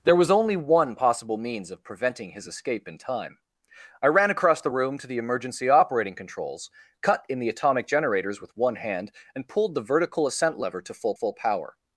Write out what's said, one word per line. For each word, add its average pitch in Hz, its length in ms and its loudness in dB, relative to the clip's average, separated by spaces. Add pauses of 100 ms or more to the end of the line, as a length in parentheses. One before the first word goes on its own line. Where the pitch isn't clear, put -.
There 170 120 8
was 175 160 4
only 208 260 4
one 151 380 4
possible 117 420 0
means 110 320 -6
of 90 140 -14
preventing 110 480 -4
his 92 160 -16
escape 107 400 -6
in 82 100 -14
time. 95 400 -8 (640)
I 131 60 4
ran 196 240 4
across 170 300 2
the 147 100 -2
room 131 280 -2
to 135 80 -14
the 123 120 -4
emergency 123 500 -4
operating 120 480 4
controls, 80 540 -10 (320)
cut - 260 2
in 131 100 -2
the 120 120 0
atomic 131 360 0
generators 104 540 0
with - 160 -20
one 117 200 0
hand 101 360 -6 (240)
and 135 100 -10
pulled 208 280 -2
the 131 80 -2
Vertical 151 440 0
Ascent 151 320 -2
lever 92 220 -6
to 107 140 -14
Full 104 220 -4
Full 104 220 -4
Power. 101 440 -4 (180)